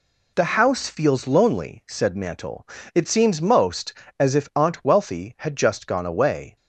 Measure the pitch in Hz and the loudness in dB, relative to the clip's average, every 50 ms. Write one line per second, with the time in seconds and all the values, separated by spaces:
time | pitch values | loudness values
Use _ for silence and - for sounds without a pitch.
0 | _ _ _ _ _ _ _ - 170 160 - 214 226 262 262 - - - - - | _ _ _ _ _ _ _ -2 -2 0 2 2 2 2 2 -2 -6 -10 -8 0
1 | 156 147 135 127 - 127 131 170 226 233 135 92 76 - - - _ - - - | 2 2 2 2 -2 2 2 4 4 4 0 -2 -6 -10 -14 -20 _ -18 -4 -2
2 | 117 101 90 98 95 87 87 - - 71 - - _ - - - - - _ 175 | -2 -2 -2 -4 -8 -8 -8 -10 -10 -12 -12 -12 _ -20 -20 -20 -20 -2 _ -2
3 | 160 - - 220 226 220 180 151 160 196 247 196 101 90 90 - - - - - | -2 0 2 2 2 2 2 0 0 2 4 4 4 2 -2 -8 -12 -12 -16 -18
4 | - - _ _ 143 135 131 147 139 - _ 143 151 170 170 - _ - 160 202 | -20 -20 _ _ 0 2 2 0 -2 0 _ 0 0 0 0 -2 _ 2 2 2
5 | 202 - 98 85 90 110 - _ - 156 143 - 135 113 104 - - - 101 90 | 2 -2 -8 -8 -10 -12 -14 _ -10 -10 -4 0 0 0 0 -2 -8 -6 -6 -4
6 | 90 87 85 92 131 147 98 73 69 - _ _ _ | -4 -4 -2 0 0 0 0 -4 -10 -16 _ _ _